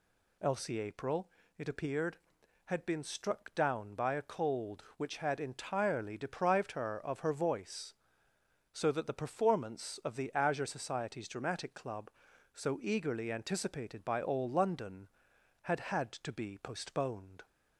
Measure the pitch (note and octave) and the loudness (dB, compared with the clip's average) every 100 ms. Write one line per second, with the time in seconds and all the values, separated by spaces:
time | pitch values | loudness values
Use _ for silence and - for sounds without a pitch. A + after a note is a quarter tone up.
0 | _ _ _ _ C#3+ C3 - A2+ G#2 - | _ _ _ _ 0 0 -2 -2 -4 -4
1 | E3+ D#3+ F#3+ _ _ - D3+ - D3+ C#3+ | -2 -2 -4 _ _ -8 -6 -4 -2 0
2 | E3 - _ _ _ _ - F3+ - D#3+ | -2 -4 _ _ _ _ -4 -2 0 -2
3 | C#3+ - - - - - D3 A#2+ G#2 G#2 | -2 -4 0 -2 -2 4 4 4 -2 0
4 | B2+ C#3+ - - D#3 C3 G#2+ G#2 - - | 2 2 -4 0 2 2 -2 -8 -14 -6
5 | D3 - D#3 C#3 C#3 B2+ - F#3+ G#3 C#3 | -4 0 0 0 -2 -6 -2 2 4 2
6 | G#2 A2 C3+ - F3+ G3 G3 D3 A2 G#2+ | -2 -6 -6 2 6 6 4 -2 -2 -2
7 | - C3 D#3+ C#3+ E3+ A#2+ F#2 - - _ | -2 0 0 2 2 2 -4 -10 -10 _
8 | _ _ _ _ _ _ _ - D#3+ C#3+ | _ _ _ _ _ _ _ 2 2 2
9 | D#3 - D3+ - A3 G#3 A2+ A2+ - - | -2 -4 -6 4 4 6 2 -6 -10 -6
10 | - A2+ C3+ C#3+ C#3+ C#3+ C3+ C3+ - C3 | -4 -2 0 4 4 4 -2 -4 -2 -2
11 | A2+ B2+ G#2+ B2 C#3+ F3+ C3 - B2 G#2+ | -2 -6 -8 -2 -2 -2 -6 -8 -6 -6
12 | G#2+ _ - - _ - C#3+ C#3 G3+ G#3+ | -8 _ -20 -20 _ -2 0 0 0 0
13 | D#3 A2+ A2+ A2+ - F#3+ - D3 A2 A2 | 2 0 0 -2 -2 -2 -2 -4 -8 -6
14 | B2 A#2 - C3+ B2+ D3 F#3+ D3+ G#2 F#2+ | 0 0 2 2 2 4 4 2 -6 -8
15 | G2 _ _ _ _ _ - E3+ - F#3+ | -14 _ _ _ _ _ -2 -2 2 0
16 | B2 - - B2 G#2+ G2 - A2+ - D3 | 0 -4 -6 -4 -6 -6 -10 -8 -4 0
17 | C3+ G#2 F#2+ F#2+ - _ _ | 0 -2 -10 -18 -20 _ _